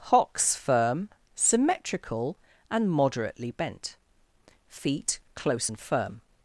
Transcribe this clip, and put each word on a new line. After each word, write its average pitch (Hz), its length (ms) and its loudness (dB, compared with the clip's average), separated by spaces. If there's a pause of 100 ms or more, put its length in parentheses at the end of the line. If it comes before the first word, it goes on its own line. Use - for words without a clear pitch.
Hocks - 500 2
firm, 127 560 2 (260)
symmetrical, 185 1040 0 (320)
and 220 200 0
moderately 131 600 0
bent. - 460 -8 (720)
Feet - 500 -4 (160)
close 123 360 -2
and 110 100 -8
firm. 113 420 -4 (240)